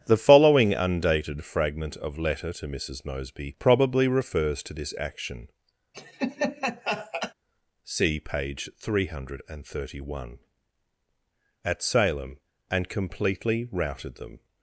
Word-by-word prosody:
The 110 - +6
following 140 -3 +9
undated 80 -5 0
fragment 75 0 -3
of 75 - -8
letter 80 +1 -3
to 75 - -10
Missus 70 -1 -8
Mosby 65 0 -9
probably 130 +1 +5
refers 120 - 0
to - - -11
this - - -7
action, - - -8 2.3
see 75 -1 0
page 70 -1 -6
three 100 -3 0
hundred 70 -3 -10 0.2
thirty 70 0 -9
one.... 65 -4 -10 1.3
at - - -2
Salem, 70 0 +1 0.3
and 90 -1 -1
completely 105 +3 -2
routed 80 -7 -5
them. - - -14
80 Hz, 105 wpm, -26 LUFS, 70-105 Hz, 2.3 s, following